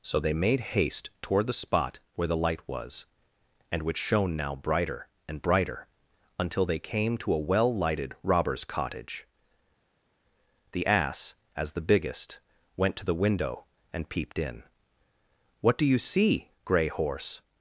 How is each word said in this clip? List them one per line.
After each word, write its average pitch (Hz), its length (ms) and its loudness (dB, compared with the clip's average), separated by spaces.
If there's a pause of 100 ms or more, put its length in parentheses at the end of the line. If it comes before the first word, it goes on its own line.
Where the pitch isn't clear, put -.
So - 180 -2
they 78 140 0
made 107 420 0
haste 85 340 0 (120)
toward 104 260 2
the 120 60 -2
spot - 460 -2 (160)
where 85 120 0
the 82 100 0
light 82 300 0
was, 62 380 -8 (680)
and 82 120 -2
which 80 140 -2
shone 98 380 2
now 71 200 -4
brighter 76 520 -2 (200)
and 76 140 -8
brighter, 87 460 2 (520)
until 90 260 0
they 85 140 -2
came 113 400 -2
to 98 140 0
a 80 60 2
well 104 360 2
lighted 80 480 -2
robber's 85 420 2
cottage. - 600 -6 (1500)
The 90 120 0
ass, 87 500 0 (200)
as 78 160 -4
the 82 100 -4
biggest, 87 580 0 (360)
went 95 220 2
to 101 80 -8
the 90 80 2
window 85 520 0 (280)
and 82 160 -4
peeped - 280 -4
in. 65 260 -6 (1000)
"What 123 160 4
do 151 80 2
you 131 120 6
see, 190 520 2 (140)
Gray 82 240 4
horse?" 71 540 -4 (200)